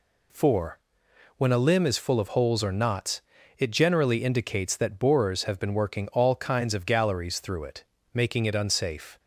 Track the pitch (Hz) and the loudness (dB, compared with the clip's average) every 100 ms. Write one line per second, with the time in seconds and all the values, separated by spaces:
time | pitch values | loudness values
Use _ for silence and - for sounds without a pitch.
0 | _ _ _ - 151 104 82 - _ _ | _ _ _ 0 2 2 -2 -12 _ _
1 | _ _ - _ 131 123 131 185 165 107 | _ _ -20 _ 2 4 4 4 2 0
2 | - 123 98 123 120 117 104 95 117 95 | 0 0 2 0 0 0 -2 0 0 -2
3 | - - _ _ - _ 127 107 160 170 | -6 -8 _ _ -20 _ -4 2 2 4
4 | 135 117 127 120 - 101 92 - 113 98 | 2 0 0 -2 -2 -4 -4 -2 -4 0
5 | 127 151 101 92 - 95 101 101 104 - | 2 4 2 -2 -4 -4 -2 -2 -2 -4
6 | 98 123 127 127 - 127 120 107 87 117 | -4 2 2 0 -2 -2 0 -4 0 2
7 | 110 90 87 - - 87 71 - _ _ | 2 -2 -4 -8 -6 -6 -8 -14 _ _
8 | _ 117 120 120 110 104 104 - 92 78 | _ -2 0 0 0 0 0 -2 -2 -6
9 | - - | -12 -20